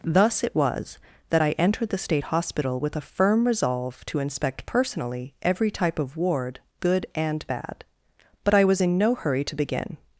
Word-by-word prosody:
Thus 195 +7 +4
it - - -2
was - - 0 0.3
that 165 -1 +4
I 150 0 +3
entered 210 +6 +2
the 195 - -2
State 150 -7 0
Hospital 150 -5 -1
with 150 +3 -3
a 155 - -2
firm 210 +9 +3
resolve 125 - -1
to 150 - -3
inspect 140 -1 -3
personally 130 - -2
every 185 +5 +1
type 170 -5 -1
of 145 -2 -3
ward, 140 -8 -1 0.2
good 185 0 +1
and 155 -1 -2
bad. - - -6 0.6
But 205 - +2
I 200 -1 +8
was 190 -1 +4
in 180 0 +3
no 225 +5 +4
hurry 140 - -1
to 150 - -5
begin. 145 -2 -3
165 Hz, 185 wpm, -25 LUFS, 140-195 Hz, 0.6 s, I